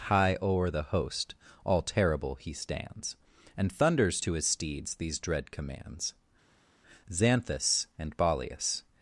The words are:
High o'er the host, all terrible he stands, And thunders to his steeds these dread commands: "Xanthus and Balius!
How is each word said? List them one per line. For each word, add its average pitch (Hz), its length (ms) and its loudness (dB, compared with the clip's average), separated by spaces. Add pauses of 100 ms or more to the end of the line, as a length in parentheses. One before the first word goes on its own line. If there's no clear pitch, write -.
High 95 360 6
o'er 92 300 2
the 78 100 0
host, - 540 -2 (280)
all 90 200 2
terrible 76 500 2
he 76 200 -8
stands, - 640 -8 (360)
And 95 160 0
thunders 139 520 2
to 87 140 0
his 80 120 0
steeds 73 480 -4
these 80 240 -6
dread 76 320 -2
commands: 69 640 -10 (960)
"Xanthus 107 800 2 (100)
and 78 200 -8
Balius! - 680 0 (180)